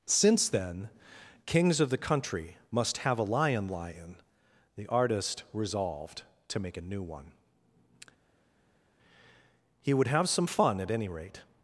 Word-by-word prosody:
Since, 215 +2 +6
then, 95 - -4 0.6
kings 170 0 +4
of 155 -3 +4
the 130 - 0
country 105 - -3
must 120 0 0
have 125 -3 0
a - - +2
lion 115 -1 +1
lion, 85 -1 -10 0.6
the 105 0 -12
artist 115 -4 0
resolved 95 -7 -5 0.3
to - - -3
make 90 -1 -8
a - - -9
new 95 +3 -8
one. 80 -5 -14 2.5
He 140 - +1
would 135 -2 +3
have 155 +7 +3
some 180 -2 +2
fun, 100 - +2
at 95 - -6
any 110 -2 -2
rate. 80 -3 -13
105 Hz, 140 wpm, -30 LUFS, 90-135 Hz, 2.5 s, Since